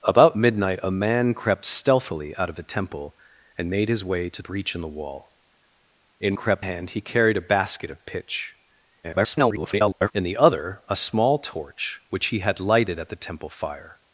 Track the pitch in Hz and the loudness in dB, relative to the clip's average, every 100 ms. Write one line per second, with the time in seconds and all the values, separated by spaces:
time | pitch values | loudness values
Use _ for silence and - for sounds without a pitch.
0 | - 107 160 110 117 104 98 92 95 95 | 4 8 8 8 2 4 0 0 -2 0
1 | 104 120 123 117 113 98 - - - 131 | 2 2 2 0 0 0 -2 -2 2 2
2 | - 80 76 - 87 80 82 107 95 73 | 2 -8 -8 -6 -6 -6 -6 -4 -4 -8
3 | 73 _ _ _ _ - 87 98 107 113 | -12 _ _ _ _ -8 -4 -2 0 -2
4 | 92 90 87 - - 98 95 87 80 76 | -2 -4 -4 -8 -8 -8 -6 -6 -8 -10
5 | 73 69 - _ _ _ _ _ _ _ | -10 -12 -16 _ _ _ _ _ _ _
6 | _ _ 101 98 - 95 95 87 90 107 | _ _ -2 0 0 0 -2 -6 -6 -8
7 | - 120 113 104 85 101 92 - - 73 | -2 2 4 2 2 0 2 -4 -8 -14
8 | - 90 - - - - _ _ _ _ | -10 -10 -8 -8 -8 -16 _ _ _ _
9 | 85 90 107 - 127 104 82 101 104 - | -6 0 0 2 2 2 -2 2 2 2
10 | - 104 90 101 151 78 82 98 - 101 | 0 0 -2 6 6 6 -6 -10 -4 -2
11 | - 110 120 147 - 82 73 - - - | 0 2 2 2 -2 -10 -10 -8 -10 -10
12 | _ 95 - 110 101 95 95 113 101 82 | _ -4 -2 -2 -2 -2 2 2 2 -4
13 | 82 - - 82 78 - 78 71 - - | -8 -10 -10 -10 -12 -8 -8 -8 -16 -20
14 | _ | _